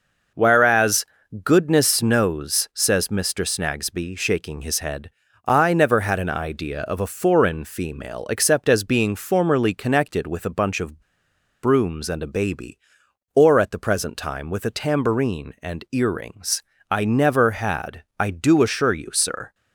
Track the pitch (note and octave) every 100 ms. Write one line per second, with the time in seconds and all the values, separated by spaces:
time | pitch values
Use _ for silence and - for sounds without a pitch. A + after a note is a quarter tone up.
0 | _ _ _ - A2+ A#2+ A#2+ A2+ A2 G2+
1 | - _ _ G#2+ - E3+ D3+ D#3 C3+ -
2 | A2+ A#2 G2 D#2 C#2+ - - - - G2
3 | - G2+ F2+ - F2+ - D#2+ C#2+ - F2+
4 | E2+ F#2 - F2+ - D2 D2 - D#2+ C#2+
5 | B1 _ _ _ - C3 E3+ E3+ C#3+ A#2
6 | G2+ F#2+ F2+ D#2 D#2+ D2+ D2+ C#2+ - F2+
7 | G2 - F3+ F3 G#2 D#2+ D2+ - E2 C#2
8 | C2 A#1+ - - - D3 - A2+ G2+ B2
9 | G#2+ G2+ - F#3 E3+ C#3 A2+ F#2+ B2 C#3
10 | D3 F#2 D2+ E2 - F2 G2+ - E2 D#2
11 | _ _ _ _ _ _ A#2+ C3+ G2 D#2+
12 | D#2 D#2+ D2 F#2+ G2+ E2+ B1 - _ _
13 | _ _ _ - D#3 C3+ G2 F#2 - F#2+
14 | D#2 - D#2 C#2 D2+ G2 A#2 - D3 D3
15 | A#2 A2+ C3 E2 D2 - F2 E2+ - C3
16 | A#2+ E2+ A1+ - - - _ _ _ G#2
17 | G#2 A#2+ D3 C3 A2+ G2+ A2+ D#2 - -
18 | _ - G#2 E2+ C#3+ D#3+ A#2 - C3+ E2+
19 | - - - - - _ _